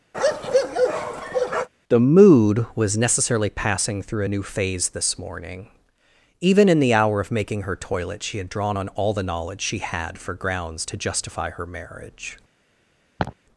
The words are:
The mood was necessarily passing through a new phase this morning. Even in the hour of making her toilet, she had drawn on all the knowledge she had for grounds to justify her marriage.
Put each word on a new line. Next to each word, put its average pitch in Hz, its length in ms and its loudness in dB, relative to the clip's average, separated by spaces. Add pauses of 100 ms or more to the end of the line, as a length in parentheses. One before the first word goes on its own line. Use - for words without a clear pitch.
(1900)
The 120 120 6
mood 123 720 8
was 107 240 -2
necessarily 117 500 0
passing 101 540 -4
through 107 220 -4
a 98 60 -2
new 101 140 -2
phase 95 480 -4
this - 280 -4
morning. 90 500 -14 (720)
Even 196 260 6
in 165 120 6
the 123 160 4
hour 107 260 2
of - 100 -6
making 104 320 -4
her 92 140 -6
toilet, 90 460 -6
she - 160 -8
had 92 100 -8
drawn 104 300 -4
on 95 120 -4
all 104 240 -2
the 98 100 -2
knowledge 87 380 -6
she - 180 -6
had 85 380 -8
for - 180 -10
grounds 90 500 -6
to - 120 -8
justify 87 540 -6
her 87 160 -10
marriage. - 720 -14 (1200)